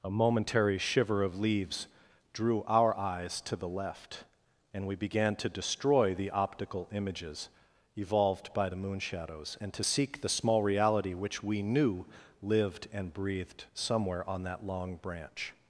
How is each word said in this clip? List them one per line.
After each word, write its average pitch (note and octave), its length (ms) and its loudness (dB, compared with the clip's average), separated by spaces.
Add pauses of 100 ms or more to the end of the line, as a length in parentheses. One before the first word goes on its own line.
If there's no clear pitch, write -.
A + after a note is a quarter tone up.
A F#2+ 60 -6
momentary A2 680 4
shiver G#2 440 2
of F#2+ 180 0
leaves G#2 480 0 (460)
drew A2 340 0
our A2 300 6
eyes F2+ 440 -4
to - 140 -4
the F2+ 140 -6
left, F#2 560 -8 (480)
and G2 140 -4
we G2 80 -2
began G#2+ 420 2
to - 120 -2
destroy G#2+ 680 2
the G2 160 -2
optical G2 600 -2
images F2 580 -6 (480)
evolved G2+ 560 2
by G2 160 0
the F2+ 80 -4
moon G2 240 -4
shadows D#2+ 600 -8
and G2 140 -8
to G#2 100 -6
seek - 400 0
the - 80 -4
small A2+ 340 4
reality G2+ 520 4
which F#2+ 280 -6
we G#2 200 -2
knew G#2+ 420 2 (380)
lived G2+ 500 0
and F#2 220 -6
breathed G2 500 -4 (100)
somewhere F#2+ 540 -2
on F#2+ 160 -4
that F2+ 200 -8
long F#2 320 -6
branch. E2+ 580 -10 (160)